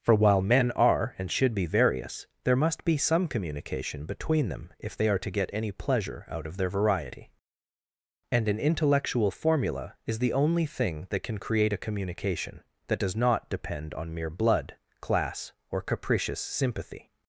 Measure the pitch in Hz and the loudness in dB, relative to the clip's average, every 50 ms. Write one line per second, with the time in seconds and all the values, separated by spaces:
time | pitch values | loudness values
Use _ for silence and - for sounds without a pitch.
0 | _ - 113 104 107 104 101 98 95 101 120 131 123 123 - - 117 123 87 73 | _ 4 6 6 6 6 6 4 4 4 4 4 4 2 2 4 4 4 4 4
1 | 101 - - - 95 92 - - 131 127 113 101 90 80 95 107 127 113 71 64 | 0 -2 -4 -6 -6 -4 0 0 0 2 2 0 -2 2 2 4 4 4 2 0
2 | 60 - - - - _ _ _ _ 131 127 131 151 165 - - _ 170 165 143 | -6 -8 -12 -14 -14 _ _ _ _ 2 2 2 2 0 -2 -2 _ 0 0 0
3 | - - 160 175 190 151 - 117 90 80 73 71 - - - 65 64 - - 71 | 2 2 2 2 0 0 -2 -2 -2 -2 -4 -6 -6 -4 -6 -4 -4 -6 -6 -8
4 | 76 - - _ - - 156 156 135 92 69 55 - - - _ - 107 - - | -6 -6 -6 _ 0 0 2 2 2 0 -2 -6 -8 -14 -14 _ -10 -10 -2 0
5 | 110 107 101 92 - 101 90 101 95 - 101 107 113 107 98 - - - 135 113 | 2 2 2 0 0 -2 -2 -2 -2 0 -2 -4 -4 -4 -4 -4 0 0 0 0
6 | 92 71 60 64 - - - 82 78 80 85 95 95 90 98 98 104 107 98 85 | 0 -2 -8 -10 -10 -8 -8 -6 -6 -6 -2 -2 -2 0 2 2 2 2 2 2
7 | 73 64 - - - - _ _ _ _ _ _ _ _ _ _ _ _ _ _ | -2 -6 -10 -12 -16 -18 _ _ _ _ _ _ _ _ _ _ _ _ _ _
8 | _ _ _ _ _ _ 127 120 110 110 104 107 - 147 170 - 160 143 143 139 | _ _ _ _ _ _ -2 0 2 2 0 2 2 0 2 4 4 4 4 2
9 | - - - 123 107 98 - - - 160 160 147 113 85 69 67 65 - - _ | 2 0 0 2 2 2 0 0 0 2 2 4 2 0 -2 -2 -6 -8 -12 _
10 | _ - 110 110 123 123 - 135 143 156 170 170 165 147 - - 123 90 80 76 | _ -6 -2 0 0 0 2 2 2 2 2 0 0 -2 0 0 0 0 0 -4
11 | 90 - 104 95 - - 110 101 - - 113 110 107 107 104 - - 113 104 101 | -6 -4 -4 -4 -2 -4 -6 -6 -2 0 2 2 4 2 0 -2 -2 -4 -4 -2
12 | 98 90 87 - - 101 90 - - - - - _ _ _ _ _ - 117 - | -4 -4 -4 -2 -2 -2 -2 -2 -4 -8 -10 -16 _ _ _ _ _ -2 -2 0
13 | 104 92 90 110 123 123 117 - - _ 101 - - - 87 73 76 78 - - | 0 -2 0 2 2 2 2 2 0 _ -6 -4 -4 -6 -6 -6 -6 -6 -6 -6
14 | 82 82 80 82 80 80 80 - 110 117 107 82 69 - - _ _ _ _ _ | -6 -6 -4 -4 -4 -4 -2 0 2 2 2 2 0 -6 -16 _ _ _ _ _
15 | - - 107 90 78 65 - - - - _ _ _ _ - 95 - - 117 - | -2 0 0 0 0 -2 -6 -10 -12 -14 _ _ _ _ -6 -6 -2 -2 -6 -4
16 | - - 123 101 - - 69 - - - - - 139 123 110 85 - - - - | 0 -2 -2 0 0 -4 -6 -6 -8 -8 -4 -2 -2 -2 -2 -4 -8 -8 -12 -16
17 | - _ _ _ _ | -16 _ _ _ _